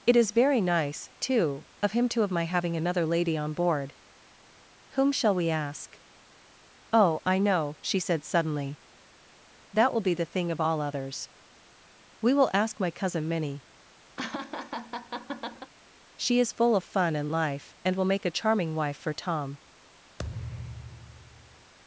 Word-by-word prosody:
It 245 - +8
is 235 -4 +6
very 245 +3 +5
nice, 165 -5 0
too, 160 - +1 0.2
of 205 - +3
him 240 +2 +2
to 230 -1 +2
of 200 - -1
my 170 -2 +1
having 175 0 0
another 175 +1 +1
lady 170 0 +1
on 150 0 -3
board. 150 -5 0 1.0
Whom 275 +1 +3
shall 220 -8 +3
we 170 -2 +1
ask? 150 -2 -4 0.9
Oh, 195 -9 +5
I 185 +1 +4
know," 175 -7 +1
she 190 - 0
said 170 -4 -1
suddenly; 150 -4 -1 0.9
"that 225 +4 +4
will 230 - +1
be 185 -3 +1
the 170 0 -1
thing 175 0 -2
of 165 - -4
all 160 -1 +1
others. 140 -2 -5 0.9
We 235 +3 +4
will 275 -1 +5
ask 215 +3 +1
my 185 -3 +1
cousin 170 -2 -3
Minnie; 150 -4 -4 2.5
she 245 0 +2
is 245 -2 +3
full 235 -1 +4
of 190 - +2
fun 175 -5 +1
and 150 +1 -2
life, 155 -3 -2
and 185 0 +2
will 190 0 +2
make 195 -1 0
a 175 - 0
charming 200 -8 +1
wife 145 -2 -2
for 155 - -4
Tom!" 145 -5 -4
175 Hz, 150 wpm, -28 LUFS, 155-205 Hz, 2.5 s, It